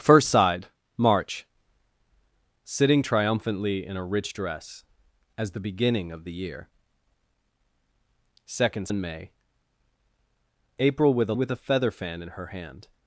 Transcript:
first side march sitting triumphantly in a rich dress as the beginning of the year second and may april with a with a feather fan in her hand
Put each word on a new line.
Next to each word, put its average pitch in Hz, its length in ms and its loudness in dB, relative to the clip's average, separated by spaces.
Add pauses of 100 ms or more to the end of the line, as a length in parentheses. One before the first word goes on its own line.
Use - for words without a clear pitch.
first 151 280 6
side 92 360 2 (320)
march 107 480 0 (1160)
sitting 139 400 4
triumphantly 104 840 0
in 95 120 -8
a 92 60 -6
rich 98 300 -4
dress 85 540 -8 (520)
as 107 140 -6
the 107 80 -10
beginning 101 500 -2
of 82 140 -12
the 87 80 -10
year 85 380 -10 (1800)
second 110 420 -2
and 101 140 -2
may 82 300 -8 (1500)
april 139 360 4
with 113 160 2
a 107 40 2
with 127 180 0
a 127 60 -2
feather 127 340 0
fan 85 320 -8
in 85 80 -12
her 90 180 -12
hand 82 420 -14 (180)